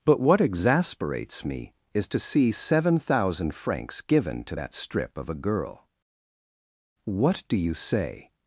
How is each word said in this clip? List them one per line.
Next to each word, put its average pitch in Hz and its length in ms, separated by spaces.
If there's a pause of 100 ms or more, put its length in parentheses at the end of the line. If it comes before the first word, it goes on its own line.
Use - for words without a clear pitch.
But 151 160
what 170 220
exasperates 90 1040
me 64 280 (200)
is 104 140
to 120 120
see 127 320
seven 160 460
thousand 92 560
francs - 480
given 80 440
to - 100
that 69 220
strip - 440
of 69 120
a 80 40
girl! 76 540 (1160)
What 113 420
do 113 100
you 85 160
say?" 76 560 (160)